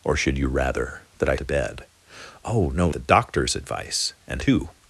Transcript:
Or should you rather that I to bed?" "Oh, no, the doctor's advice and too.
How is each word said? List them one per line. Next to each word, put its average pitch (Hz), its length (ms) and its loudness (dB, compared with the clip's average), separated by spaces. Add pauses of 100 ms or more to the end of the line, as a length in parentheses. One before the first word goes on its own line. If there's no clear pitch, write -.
Or 73 120 2
should 69 220 0
you 67 100 0
rather 64 560 -2 (160)
that - 100 2
I 67 80 2
to 69 80 -6
bed?" - 420 -2 (580)
"Oh, 101 260 2
no, 80 220 2
the - 80 -4
doctor's 80 560 2
advice - 580 -6 (120)
and - 160 -6
too. - 320 2 (200)